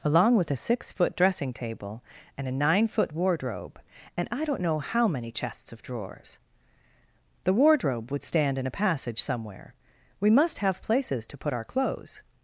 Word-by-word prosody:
"Along 170 +11 +5
with 180 -7 +2
a 140 - 0
six 235 - +2
foot 180 - 0
dressing 180 -8 +2
table, 115 -2 -8 0.3
and 135 -1 -5
a - - -3
nine 160 +11 +3
foot 215 -7 -1
wardrobe, 160 - -2 0.4
and 175 - -1
I 275 +6 -2
don't 285 -9 -2
know 160 -3 0
how 235 +11 +1
many 125 - -4
chests 120 0 -5
of 115 - -13
drawers" 115 -6 -9 1.0
"The 185 - +3
wardrobe 175 - +3
would 145 - -3
stand 145 -5 +2
in 130 - -3
a 130 - -2
passage 140 - 0
somewhere. 110 -5 -3 0.5
We 210 +2 +3
must 295 +6 +5
have 190 -2 0
places 220 - 0
to 140 - -9
put - - -3
our 115 -2 -3
clothes." 265 - -3
155 Hz, 180 wpm, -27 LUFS, 125-210 Hz, 1.0 s, Along